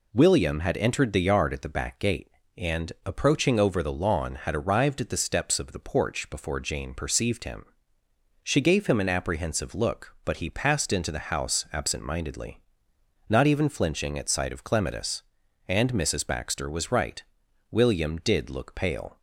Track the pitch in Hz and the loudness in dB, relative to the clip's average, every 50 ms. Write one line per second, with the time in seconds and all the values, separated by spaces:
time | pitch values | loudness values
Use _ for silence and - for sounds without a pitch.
0 | _ _ - 107 147 190 190 139 87 73 73 78 82 92 80 - 101 120 - - | _ _ 6 8 8 8 8 6 4 2 0 0 0 0 0 2 2 0 4 2
1 | 139 113 98 98 87 95 101 101 80 69 65 65 - 73 - 76 64 62 - _ | 0 2 4 2 4 4 4 4 4 2 -2 -4 -8 -6 -6 -4 -6 -6 -6 _
2 | - 101 87 - - _ _ _ _ _ _ - 90 85 80 82 82 80 - _ | -2 -2 -2 -2 -6 _ _ _ _ _ _ -6 -4 -2 -2 -2 -4 -6 -10 _
3 | _ - - - - 139 165 - - - 123 107 101 101 87 92 76 73 69 67 | _ -8 -6 0 2 2 2 2 2 2 4 4 2 2 2 0 -2 -2 -4 -2
4 | 90 107 104 76 65 64 65 65 - - 78 76 69 95 98 113 135 147 135 - | 0 0 0 0 -2 -4 -8 -6 -6 -4 -4 -2 0 2 2 2 2 0 0 -4
5 | 120 - 95 - - - - 87 - - - - 73 - - - _ - - 131 | -8 -6 -4 -4 -2 0 -2 -2 0 0 -2 -2 -2 -8 -10 -12 _ 0 2 2
6 | 85 - - - - - - 67 - - 71 67 65 - 76 71 67 65 64 - | 2 2 -2 -8 -8 -8 -12 -10 -6 -4 -4 -4 -4 -4 -6 -6 -6 -8 -8 -8
7 | - - - - 117 120 113 - - - - - - _ _ _ _ _ _ _ | -4 -2 0 0 0 0 -2 -4 -6 -10 -10 -10 -16 _ _ _ _ _ _ _
8 | _ _ _ _ _ _ _ _ _ - - 147 123 160 185 208 196 - 139 104 | _ _ _ _ _ _ _ _ _ 0 2 4 4 6 4 4 4 2 2 2
9 | 95 95 90 90 - - 85 78 90 80 76 - 73 67 - 87 113 85 - - | 2 2 0 0 0 -2 -4 -2 -4 -4 -4 -4 -6 -6 -2 -2 0 0 -2 -4
10 | - - - - _ 82 80 - 87 78 - - - 139 151 143 - - 110 92 | -12 -20 -20 -8 _ -4 -4 -2 -4 -8 -6 -2 0 0 2 0 0 0 0 0
11 | 80 - 76 73 - - 85 76 65 - - - - - - 78 73 - - 62 | 0 -2 -6 -6 -6 -4 -4 -4 -2 -2 -2 -4 -4 -4 -6 -4 -4 -4 -4 -4
12 | 53 65 78 87 82 73 64 58 57 - - - _ _ _ _ _ _ _ _ | -4 -4 -4 -4 -4 -6 -8 -8 -10 -12 -12 -16 _ _ _ _ _ _ _ _
13 | _ _ _ _ _ - 107 117 143 151 147 139 151 143 - - 98 82 76 - | _ _ _ _ _ 4 4 6 6 6 4 4 2 0 0 0 0 0 0 -2
14 | - 71 73 71 - - - - 67 64 64 - - - 117 110 95 65 58 55 | -4 -4 -4 -4 -2 -2 -2 -2 -2 -4 -6 -10 -4 0 0 0 0 0 -4 -4
15 | - - - - _ _ _ _ _ _ _ _ _ - 92 104 120 127 123 101 | -6 -6 -8 -8 _ _ _ _ _ _ _ _ _ -2 0 2 2 2 2 0
16 | 76 - - 71 - - 67 60 60 - - - 69 71 76 85 80 - 127 117 | 0 0 -2 -4 -4 -4 -4 -4 -4 -6 -6 -6 -6 -6 -4 -6 -4 0 0 0
17 | 78 55 - - - _ _ _ _ _ _ _ _ _ - 107 120 123 107 80 | 0 -2 -8 -14 -18 _ _ _ _ _ _ _ _ _ 2 4 4 4 4 2
18 | 78 76 80 85 - - 104 80 60 - 65 65 - - - - 95 90 69 52 | 0 -2 -4 -2 0 0 0 0 0 -4 -8 -8 -8 -8 -6 -4 -2 -2 -2 -4
19 | 50 50 - _ | -8 -12 -14 _